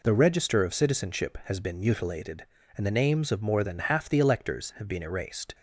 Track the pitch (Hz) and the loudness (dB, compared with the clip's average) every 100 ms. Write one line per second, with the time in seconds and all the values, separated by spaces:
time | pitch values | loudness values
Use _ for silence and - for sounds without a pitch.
0 | 117 107 160 170 - 110 90 - 143 139 | 4 6 6 4 2 2 2 2 0 0
1 | 95 - 76 - - 95 92 87 107 110 | -4 -4 -6 -6 -6 -6 -4 -2 0 2
2 | 87 82 80 82 - _ _ - 101 110 | -2 -4 -8 -12 -16 _ _ -4 0 2
3 | 139 156 147 101 107 107 98 85 - 151 | 2 2 0 -2 2 2 0 -4 -2 -2
4 | - 147 139 117 - 62 - - 104 90 | 2 4 4 4 -2 -6 -8 -10 -6 -6
5 | 80 92 - - - - | -4 -6 -6 -10 -14 -14